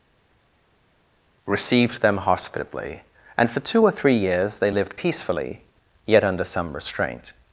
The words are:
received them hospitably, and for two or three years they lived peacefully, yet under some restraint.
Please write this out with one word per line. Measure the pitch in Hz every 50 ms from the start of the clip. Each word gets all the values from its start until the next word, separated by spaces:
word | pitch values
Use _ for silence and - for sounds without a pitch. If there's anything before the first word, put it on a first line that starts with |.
| _ _ _ _ _ _ _ _ _ _ _ _ _ _ _ _ _ _ _ _ _ _ _ _ _ _ _ _ _
received | 98 101 - - - 127 123 120 117 - -
them | - 107 101
hospitably, | 98 95 98 90 - - - - 73 71 - - 62 50 69 76 73 _ _ _ _ _ - -
and | - 123 117
for | - 139
two | - - - 226
or | 220 202
three | - - - 139 127
years | 113 98 92 87 90 95 104 107 -
they | 101
lived | 101 98 101 95 - -
peacefully, | - - 175 156 - - - 90 78 67 62 - - _ _ _ _ _ _ _ _ _
yet | - 107 104 101
under | 98 92 87 87
some | - - 92 87 80 71
restraint. | 73 - - - - 95 69 60 60 - - - _ _ _